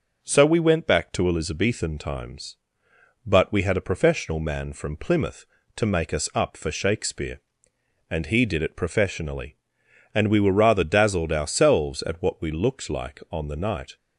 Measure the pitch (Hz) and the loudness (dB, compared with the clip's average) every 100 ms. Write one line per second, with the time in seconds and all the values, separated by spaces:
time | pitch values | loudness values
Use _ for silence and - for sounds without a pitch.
0 | _ _ - - 151 170 160 160 - 90 | _ _ 0 4 6 4 4 2 4 2
1 | - - 90 85 78 78 107 - 80 76 | 2 -2 0 0 -4 -2 -2 -2 -6 -6
2 | 78 67 60 71 - - _ _ _ _ | -8 -8 -10 -14 -18 -18 _ _ _ _
3 | _ _ 104 98 - 104 95 92 - 92 | _ _ 2 4 4 0 0 -2 -2 2
4 | 165 160 - 80 80 71 71 71 76 78 | 2 0 -4 -4 -4 -4 -6 -8 -10 -10
5 | - 170 80 - _ _ _ - 110 90 | -2 -2 -2 -8 _ _ _ -6 -2 -2
6 | 78 78 - 120 92 - 80 - 98 107 | -2 -4 -4 -4 -4 -6 -8 -4 -2 -2
7 | - - 67 64 _ _ _ _ _ _ | -4 -8 -10 -10 _ _ _ _ _ _
8 | _ 82 76 113 120 82 78 - 87 - | _ -6 0 0 0 -2 -4 -4 -4 0
9 | 98 - 78 69 62 _ _ _ _ _ | -2 -4 -8 -8 -10 _ _ _ _ _
10 | _ 110 104 107 101 95 110 101 78 101 | _ 0 4 4 4 6 4 4 2 4
11 | 107 95 80 78 73 - 151 101 73 67 | 4 2 -2 -2 -2 2 4 4 0 -6
12 | - 82 92 - 82 80 117 - - 67 | -8 -2 -4 -2 -6 -2 -2 -4 -8 -6
13 | 64 - - 82 73 73 104 82 67 - | -8 -14 -10 -8 -8 -6 -6 -6 -10 -20
14 | _ | _